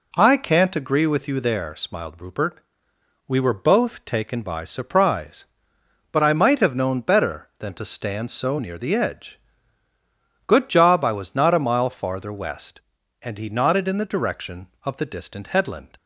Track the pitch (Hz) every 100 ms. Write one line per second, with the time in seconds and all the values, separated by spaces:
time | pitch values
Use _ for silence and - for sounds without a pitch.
0 | _ - 214 277 - 165 185 156 131 139
1 | 160 147 143 135 120 107 80 78 - 87
2 | 82 82 90 110 165 - _ _ _ _
3 | _ _ - 131 127 107 156 202 240 -
4 | - 113 107 120 95 80 82 - 123 185
5 | 190 98 78 - - _ _ _ _ _
6 | _ 156 151 156 208 285 175 123 131 127
7 | 117 208 123 78 - _ 104 85 - -
8 | 107 101 120 - 131 147 98 85 123 220
9 | 180 - - - _ _ _ _ _ _
10 | _ _ _ _ - 240 - 175 170 180
11 | 131 104 95 135 156 170 131 120 127 -
12 | 92 95 104 104 85 73 - - _ _
13 | _ _ 123 104 110 110 139 190 185 196
14 | 208 185 110 - - 90 95 _ - 123
15 | 143 - - 101 98 185 160 80 69 _